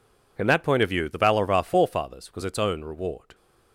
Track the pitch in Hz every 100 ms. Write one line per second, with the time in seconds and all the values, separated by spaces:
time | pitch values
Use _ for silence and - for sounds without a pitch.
0 | _ _ _ - 104 160 - 131 101 92
1 | 78 87 107 107 95 95 - 185 165 87
2 | 69 65 - - 92 - 104 80 76 78
3 | 92 67 _ - _ _ _